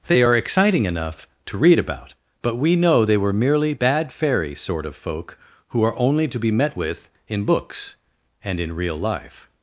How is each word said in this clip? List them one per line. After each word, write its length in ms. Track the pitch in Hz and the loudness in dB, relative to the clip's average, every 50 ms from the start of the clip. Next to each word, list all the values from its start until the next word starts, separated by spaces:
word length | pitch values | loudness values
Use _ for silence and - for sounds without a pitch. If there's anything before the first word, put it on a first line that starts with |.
| _ | _
They 160 | - 170 127 | 2 4 4
are 120 | 123 120 120 | 6 4 4
exciting 520 | 117 - - - 190 196 208 185 147 104 | 2 0 0 2 2 2 4 2 2 0
enough 420 | 90 87 82 80 80 78 - - _ _ _ _ | 0 0 -2 -4 -6 -6 -10 -18 _ _ _ _
to 120 | - - 98 | -10 -4 2
read 200 | 127 175 170 117 | 4 4 4 4
about, 360 | - - 76 69 - - - _ _ _ _ _ | 2 -2 -8 -10 -12 -20 -20 _ _ _ _ _
but 140 | - 120 113 | -4 -4 -2
we 200 | 123 135 160 175 | 0 0 0 2
know 280 | 170 175 175 156 123 110 | 2 4 4 4 4 4
they 140 | 104 107 104 | 4 2 2
were 140 | 98 101 | 2 0
merely 420 | 98 104 117 135 147 151 151 151 | 0 0 0 0 0 0 0 -2
bad 420 | 147 - 123 127 139 156 160 135 | -2 0 0 0 0 0 -4 -6
fairy 440 | - - 156 147 131 101 80 73 73 | -6 -4 -2 0 0 0 -2 -4 -6
sort 320 | - - - 87 80 76 | -8 -6 -4 -4 -4 -4
of 100 | 76 73 | -8 -10
folk 420 | - - 87 78 78 - - - _ - _ _ _ _ _ | -8 -8 -6 -6 -6 -8 -12 -18 _ -20 _ _ _ _ _
who 140 | - 117 | 0 0
are 160 | 107 113 113 123 | 0 0 0 0
only 300 | 123 131 147 156 160 135 | 0 2 2 0 -2 -2
to 100 | 120 117 | -4 -2
be 120 | 110 110 | -2 0
met 260 | 107 110 143 147 - | 2 2 0 -2 -2
with 340 | 92 82 78 85 - - _ _ _ _ _ | -4 -4 -4 -4 -8 -12 _ _ _ _ _
in 160 | 110 101 101 | -6 -4 0
books, 520 | 135 175 - - _ - - - - - _ _ _ _ _ _ _ _ _ - | 0 0 -2 -2 _ -12 -12 -12 -12 -16 _ _ _ _ _ _ _ _ _ -6
and 160 | 101 92 87 | -6 -4 -4
in 140 | 85 80 82 | -4 -4 -4
real 220 | 82 90 87 78 | -4 -4 -4 -4
life. 520 | 78 90 110 101 73 65 - - - - _ _ _ | -4 -4 -4 -4 -6 -8 -14 -20 -20 -20 _ _ _